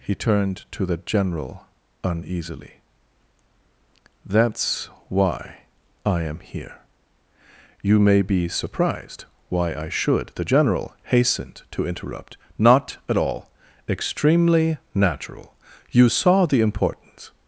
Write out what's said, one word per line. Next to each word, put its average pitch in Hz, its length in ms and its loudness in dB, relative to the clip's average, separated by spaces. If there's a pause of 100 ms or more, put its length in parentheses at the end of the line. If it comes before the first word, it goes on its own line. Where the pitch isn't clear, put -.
He 101 120 -2
turned 101 560 0
to 95 160 -4
the 87 100 0
General 87 680 -4 (360)
uneasily. 85 800 -6 (1400)
"That's - 640 -2 (200)
why 92 560 -2 (380)
I 87 200 0
am 78 160 -6
here. - 400 -12 (1040)
You 104 160 4
may 101 240 6
be 92 240 0
surprised - 760 -4 (240)
why 87 260 -2
I 78 140 -8
should..." 92 460 -2
The 87 100 -4
General 117 580 0
hastened 123 680 -2
to 85 140 -2
interrupt. 78 520 -8 (200)
"Not 123 400 4 (100)
at 107 100 0
all. 67 340 -2 (360)
Extremely 160 920 0 (160)
natural. 87 600 -2 (340)
You 123 180 6
saw 185 380 2
the 135 140 2
importance..." - 720 -2 (140)